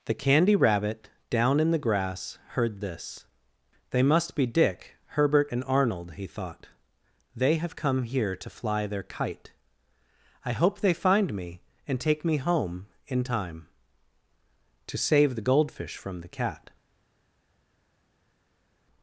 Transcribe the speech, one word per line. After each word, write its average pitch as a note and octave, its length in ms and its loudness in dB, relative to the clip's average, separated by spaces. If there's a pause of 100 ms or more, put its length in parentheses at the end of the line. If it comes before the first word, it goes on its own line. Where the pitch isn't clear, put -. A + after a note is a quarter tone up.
The B2+ 100 -4
Candy E3 400 4
Rabbit, G#2+ 540 0 (200)
down B2+ 300 2
in D#3+ 100 2
the E3 80 0
grass, G2 640 -4 (140)
heard A2+ 280 -2
this. - 440 -10 (680)
"They B2+ 100 2
must D3 320 2
be C3+ 140 0
Dick, A#2 480 0 (140)
Herbert D3 420 2
and B2 140 -4
Arnold," G#2+ 480 0
he F#2 160 -8
thought. - 400 -10 (680)
"They C3 220 2
have D#3+ 180 -4
come C3 300 0
here A2+ 320 -2
to - 140 -12
fly G#2+ 360 -2
their G2+ 160 -4
kite. - 480 -8 (920)
I A#2+ 80 -4
hope D#3+ 280 0
they F#3 140 4
find F#3+ 400 2
me F2 280 -8 (260)
and C3 120 0
take D#3 240 0
me D#3+ 120 2
home A#2 500 -2 (220)
in B2+ 160 0
time F2+ 420 -4 (1200)
to - 100 -8
save D3 380 4
the A2+ 80 -4
goldfish C3 540 0
from F#2 240 -8
the F2+ 80 -14
cat." G#2+ 420 -6 (2250)